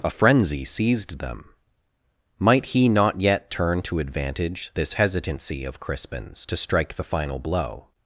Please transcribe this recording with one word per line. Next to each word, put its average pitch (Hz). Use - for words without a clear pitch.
A 82
frenzy 87
seized 107
them. -
Might 123
he 127
not 104
yet 98
turn 87
to 85
advantage 73
this 80
hesitancy 80
of 65
Crispin's -
to 87
strike -
the -
final 71
blow? 76